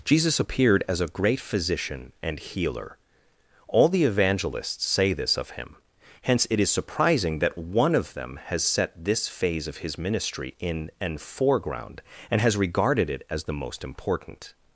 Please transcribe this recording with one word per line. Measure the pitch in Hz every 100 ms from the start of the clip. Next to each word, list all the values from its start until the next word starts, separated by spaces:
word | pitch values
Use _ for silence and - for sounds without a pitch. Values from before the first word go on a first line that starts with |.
Jesus | - 156 165 -
appeared | - - 127 98 -
as | 87
a | 87
great | - 101 131
physician | - 104 82 82 - 67 64 _
and | 82 76
healer. | - 95 80 58 52 - _ _ _ _ _ _ -
All | 107 160
the | 185
evangelists | 139 101 95 98 73 60 - -
say | - - 98
this | 76 65 -
of | -
Him; | - 62 78 _ _ - -
hence | - 123 -
it | 104
is | 98
surprising | - - - 165 147 87 78
that | 82 -
one | 85 104 151
of | 151 82
them | - 62 67
has | - 85
set | - - 92
this | - 85 110 -
phase | - 90 82 78
of | 73
His | 80 76
ministry | 87 110 - - 65 _
in | 87 80 78 _
an | 90 78
foreground, | - - 131 127 78 62 55 - - - -
and | 110
has | 117 101
regarded | 95 90 107 139 80
it | 69 -
as | 80
the | -
most | 73 64 -
important. | 69 65 - 87 - - - _ _